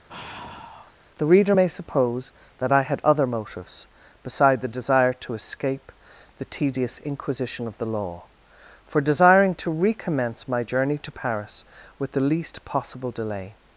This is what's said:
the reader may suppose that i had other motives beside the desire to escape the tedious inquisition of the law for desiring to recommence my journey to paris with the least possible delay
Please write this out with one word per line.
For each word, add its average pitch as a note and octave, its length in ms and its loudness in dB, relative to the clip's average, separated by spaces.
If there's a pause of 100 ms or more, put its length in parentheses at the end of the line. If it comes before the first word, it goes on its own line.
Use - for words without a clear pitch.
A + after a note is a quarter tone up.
(1160)
the D3+ 100 -2
reader G3 280 6
may F#3 160 4
suppose B2+ 680 -2 (260)
that B2+ 120 -2
i C#3 120 6
had C3+ 200 -4
other C#3+ 240 4
motives A2 640 -8 (340)
beside C3+ 380 4
the B2 80 -4
desire B2+ 460 2
to - 180 -10
escape - 580 -4 (460)
the - 80 -8
tedious C3 540 -2
inquisition C3 680 -6
of G#2+ 120 -10
the A#2 80 -4
law G2 400 -6 (600)
for - 140 0
desiring F3+ 560 6
to - 140 -4
recommence D#3 760 -2
my A#2+ 160 -2
journey C3+ 340 -2
to - 140 -10
paris G#2+ 520 -6 (340)
with C#3 140 -6
the C#3 80 0
least D#3 460 -2
possible C3 440 -6
delay G#2 480 -8 (180)